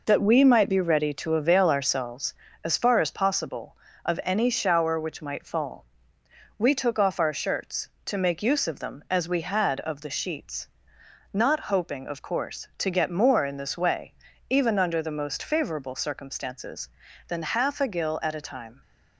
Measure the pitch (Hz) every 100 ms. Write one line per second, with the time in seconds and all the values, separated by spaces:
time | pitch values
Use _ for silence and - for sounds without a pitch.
0 | - 214 196 247 277 233 202 190 170 156
1 | 151 143 160 160 151 185 185 139 135 135
2 | 123 123 - - - - - - 240 233
3 | 156 - 196 - 143 123 - _ - -
4 | - 165 - 196 240 - 190 170 160 160
5 | 156 - 143 143 - 165 139 - _ _
6 | _ _ _ - - _ 233 285 247 226
7 | 196 185 160 143 202 143 - - - _
8 | - 196 185 165 214 294 - 135 123 131
9 | - 180 165 175 170 202 180 135 - 143
10 | 147 - 185 147 - - - _ _ -
11 | - - _ 196 247 302 - 190 170 135
12 | 131 - - 165 117 - - - 196 175
13 | 160 175 247 214 139 139 139 - 175 104
14 | 71 _ - _ _ 269 240 202 180 165
15 | 156 151 147 - - 320 233 156 135 131
16 | 151 143 135 - 131 127 104 78 - _
17 | - - - 170 160 226 269 277 269 180
18 | 156 160 156 151 - 135 113 127 _ _
19 | _